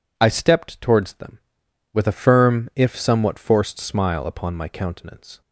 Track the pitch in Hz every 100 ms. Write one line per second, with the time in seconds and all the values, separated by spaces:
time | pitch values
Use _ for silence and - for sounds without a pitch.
0 | _ _ 113 - - 165 - - - 110
1 | 98 - - - _ _ _ _ _ 107
2 | 104 - - 127 123 117 117 - 127 -
3 | - 113 107 - - 107 101 - - 104
4 | 95 82 69 - 90 85 80 - 90 85
5 | 80 78 - - _